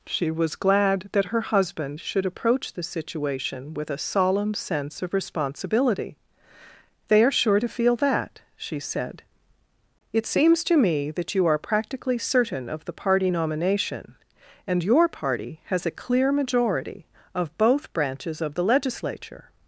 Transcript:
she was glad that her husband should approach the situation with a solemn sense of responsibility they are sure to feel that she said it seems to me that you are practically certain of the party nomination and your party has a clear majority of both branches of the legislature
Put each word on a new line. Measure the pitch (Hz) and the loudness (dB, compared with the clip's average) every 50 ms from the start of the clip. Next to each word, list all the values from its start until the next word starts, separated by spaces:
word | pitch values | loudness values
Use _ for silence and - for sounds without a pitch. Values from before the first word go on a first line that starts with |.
| _ | _
she | - - - 185 160 | -8 -4 -2 -2 -2
was | 160 160 165 156 - | 0 0 0 -2 -2
glad | _ - 190 196 202 202 196 196 190 - - | _ 2 2 4 4 4 2 0 0 -4 -2
that | - 208 196 | 0 0 0
her | 185 220 226 | 0 -2 -4
husband | 214 - 233 196 190 185 - - 147 139 143 160 | -2 2 2 2 2 2 -2 -6 -6 -6 -6 -8
should | - - - 202 185 | -10 -4 -2 -2 -2
approach | 185 - - - 226 247 269 - - _ | -2 -6 -2 0 2 2 2 -2 -8 _
the | - 165 | -10 -10
situation | - - 170 151 - - 160 143 143 139 131 - - 139 127 131 147 160 | -6 -6 -6 -6 -6 -6 -4 -2 -2 -2 -4 -6 -6 -8 -8 -10 -8 -6
with | 151 147 - | -6 -4 -4
a | 143 143 | -6 -6
solemn | - - - 202 185 185 190 202 208 214 208 | -6 -2 0 2 2 4 2 0 0 -2 -4
sense | - - - 175 147 139 147 - - 190 | -4 -4 -2 -2 -2 -2 -4 -6 -6 -6
of | 170 - | -2 -2
responsibility | 196 - - _ 170 147 135 139 - - 170 214 233 277 254 196 160 123 131 147 _ _ _ _ _ _ _ - - - - - - _ _ _ _ _ | -2 -2 -2 _ -2 -2 -2 -4 -6 -4 0 0 2 2 2 0 0 -4 -8 -8 _ _ _ _ _ _ _ -20 -20 -20 -20 -20 -20 _ _ _ _ _
they | _ 220 214 226 | _ 4 6 6
are | 269 | 4
sure | - - - 226 202 208 | 2 0 2 2 2 2
to | 240 226 | 0 -2
feel | - - 233 240 240 | -2 0 2 2 2
that | 233 285 285 226 131 110 - _ - _ _ _ | 2 2 2 2 0 -2 -4 _ -20 _ _ _
she | _ - - 160 143 | _ -10 -8 -6 -6
said | - - - - 123 - - - _ _ _ _ _ _ _ _ _ _ _ _ _ _ _ _ _ _ | -6 -4 -4 -4 -4 -4 -8 -14 _ _ _ _ _ _ _ _ _ _ _ _ _ _ _ _ _ _
it | - 226 226 | -2 -2 -2
seems | - - 269 294 330 330 - - | 0 2 4 6 6 4 4 2
to | - 349 | 2 4
me | 311 240 180 160 147 143 147 | 4 6 4 2 2 0 -2
that | 151 175 170 - - | -4 -4 -6 -2 0
you | 190 180 | 2 4
are | 165 151 151 | 4 2 2
practically | - - 214 214 220 _ - 254 - 262 247 | 0 0 0 0 0 _ -10 -6 -2 -2 -2
certain | 233 - - - 254 240 - 185 135 123 | -2 -2 2 2 2 2 2 -2 -6 -6
of | 90 143 160 _ | -6 -8 -6 _
the | - - | -10 -10
party | - - 196 190 190 185 | -4 0 2 2 4 4
nomination | 180 180 170 165 156 156 156 165 185 202 202 - - 135 107 - - - _ _ _ _ _ - - - _ _ | 2 2 2 0 0 0 0 2 2 2 0 -2 -4 -6 -8 -10 -14 -20 _ _ _ _ _ -20 -20 -20 _ _
and | - 180 180 160 | -2 -2 0 4
your | 185 233 311 339 339 | 4 6 6 4 2
party | - - - 135 127 113 113 117 156 - _ | 0 -4 -2 -2 -2 -2 -4 -8 -10 -14 _
has | - 190 175 - | -4 -2 -2 -2
a | 165 - - | -2 -6 -6
clear | - - 247 254 262 269 | -2 0 2 2 4 2
majority | 285 285 277 254 - 247 240 226 170 135 - - - - - _ _ - _ _ _ | 2 0 0 0 2 2 2 2 0 -2 -4 -6 -10 -12 -16 _ _ -20 _ _ _
of | 180 175 151 _ | -4 -4 -4 _
both | - 214 233 269 285 - - _ | 2 4 4 4 2 0 -4 _
branches | 170 147 131 135 135 - 170 156 - | -2 0 0 -2 -4 -6 -8 -4 -4
of | 165 151 147 | -4 -4 -2
the | - 175 | 0 2
legislature | 202 247 277 - 269 - - - 143 110 - - - - - - _ _ _ _ | 2 2 2 2 -2 -6 -4 -6 -6 -6 -6 -12 -16 -16 -18 -18 _ _ _ _